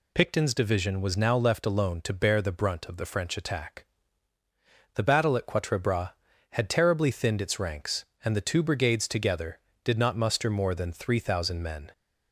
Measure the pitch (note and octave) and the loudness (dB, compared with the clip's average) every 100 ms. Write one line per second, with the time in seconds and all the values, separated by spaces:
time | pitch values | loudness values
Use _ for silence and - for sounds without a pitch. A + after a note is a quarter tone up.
0 | _ - F3 D#3+ D3+ A#2+ G#2+ G#2+ F#2 F#2+ | _ 0 0 2 0 0 2 2 0 -2
1 | G2 F#2 A2 B2 A#2+ A2 A2 G2+ G2 E2+ | -2 2 2 4 2 2 0 0 0 -2
2 | - F#2 G#2+ G#2+ G2 F2 G2+ E2+ - E2+ | -6 0 2 2 0 -2 -2 -2 -10 -10
3 | - G2+ F2 - - E2+ D#2+ - _ _ | -6 -6 -6 -8 -6 -8 -8 -18 _ _
4 | _ _ _ _ _ _ _ _ _ - | _ _ _ _ _ _ _ _ _ -2
5 | G#2 D3 D#3 B2 - G#2+ - G2+ F#2+ F2+ | 4 4 4 0 0 -2 0 0 2 0
6 | F2+ _ _ _ _ - G#2 - E3+ D#3+ | -2 _ _ _ _ -4 0 2 4 4
7 | D3 - A#2 G#2 G2 - F2+ D2+ - - | 0 2 0 0 -2 -4 -4 -6 -8 -8
8 | - _ A2+ G#2 - E3 D#3+ C3+ B2 A2+ | -10 _ -2 -2 2 0 2 2 2 2
9 | - A#2 G#2 F2 E2 - _ _ - A2+ | -2 0 0 -2 -6 -10 _ _ -2 2
10 | A#2+ G#2+ A2+ - A#2 G2+ F#2+ F2+ F2 E2 | 0 0 -2 0 -2 0 0 -2 -4 -6
11 | - A#2+ - F2+ F2 E2+ E2+ D#2 D2 _ | -2 -2 0 -2 -2 -4 -6 -8 -14 _
12 | _ _ _ | _ _ _